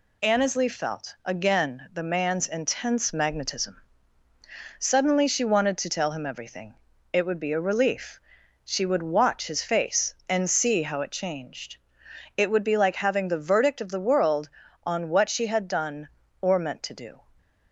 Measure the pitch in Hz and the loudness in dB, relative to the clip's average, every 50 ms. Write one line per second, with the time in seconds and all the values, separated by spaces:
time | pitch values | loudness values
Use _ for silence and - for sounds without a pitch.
0 | _ _ _ _ - 214 226 240 269 262 - 254 254 240 - - 165 120 104 - | _ _ _ _ 2 2 4 4 2 2 2 0 0 0 -2 -4 -4 -4 -4 -6
1 | - - - _ _ 185 185 175 175 196 196 185 160 139 123 127 139 - - 170 | -10 -18 -20 _ _ -4 -4 0 2 2 4 4 2 0 -4 -12 -16 -10 -8 -8
2 | 165 165 170 180 185 180 185 185 175 - 160 165 160 - - - - 240 240 233 | -4 -2 -2 0 0 0 0 -2 -4 -4 -6 -6 -4 -4 -6 -4 -2 -2 0 0
3 | - - - 156 151 156 151 156 135 - - 120 - 101 98 - _ _ _ _ | -2 -2 0 0 0 0 0 -4 -6 -6 -6 -6 -8 -8 -10 -20 _ _ _ _
4 | _ _ _ _ _ _ _ _ - - - - - - - - - - 262 269 | _ _ _ _ _ _ _ _ -20 -20 -20 -18 -18 -20 -12 -8 -2 2 4 4
5 | 269 294 294 285 285 269 - - 247 220 214 202 202 202 190 - 190 180 - 170 | 6 6 4 4 4 2 2 0 2 4 4 4 4 2 0 0 -4 -4 0 0
6 | 151 151 151 160 151 139 123 120 117 117 - 90 110 107 - _ _ _ _ _ | 0 0 0 -4 -6 -6 -6 -8 -12 -14 -14 -16 -16 -16 -20 _ _ _ _ _
7 | _ _ - 180 175 180 180 165 156 147 151 160 170 190 208 226 262 233 - - | _ _ 0 0 0 0 -2 -4 -2 -2 -2 0 0 0 2 4 2 2 2 -2
8 | - - - - _ _ - _ _ _ _ _ _ - - - 190 185 185 180 | -10 -16 -18 -20 _ _ -20 _ _ _ _ _ _ -8 -4 -2 0 0 0 -2
9 | 165 160 165 202 247 240 - - - - 156 - - - 233 208 120 - - - | -2 0 2 4 4 4 2 -4 -8 -6 -6 -6 -2 0 0 0 0 0 -2 -2
10 | - - - _ _ - 185 185 185 175 - - - 240 226 180 151 147 147 143 | -2 -2 -8 _ _ -2 -2 0 0 0 0 0 2 2 2 2 0 -2 -4 -4
11 | 143 - - - 196 180 151 135 127 123 - - - - - _ _ _ _ _ | -4 -6 -6 -8 -6 -6 -8 -8 -12 -14 -16 -16 -16 -16 -16 _ _ _ _ _
12 | _ - - - - - _ - 208 185 220 214 202 220 214 208 202 190 185 - | _ -20 -20 -20 -20 -8 _ 0 0 2 2 2 2 2 4 4 4 2 2 2
13 | 202 196 196 202 190 180 175 156 151 156 190 214 247 285 277 - 220 185 190 185 | 0 0 2 2 0 0 -2 -2 2 4 4 6 6 4 0 -2 -8 -6 -6 -4
14 | 185 220 277 285 190 156 151 147 151 - _ - - - _ _ _ - 175 170 | 0 2 4 4 4 4 2 0 -2 -8 _ -20 -20 -20 _ _ _ -4 -2 -2
15 | 170 160 160 190 214 - - - 233 208 220 220 196 180 190 165 156 151 147 147 | -2 2 4 4 4 2 0 -4 -2 0 0 -2 0 0 -2 -2 -2 -4 -6 -10
16 | 151 - _ _ _ _ _ _ - 185 190 180 170 151 139 - - - 113 - | -12 -14 _ _ _ _ _ _ 2 2 2 2 2 -2 -4 -6 -10 -12 -12 -12
17 | 123 110 - - _ _ _ _ _ _ _ _ _ _ | -14 -14 -14 -18 _ _ _ _ _ _ _ _ _ _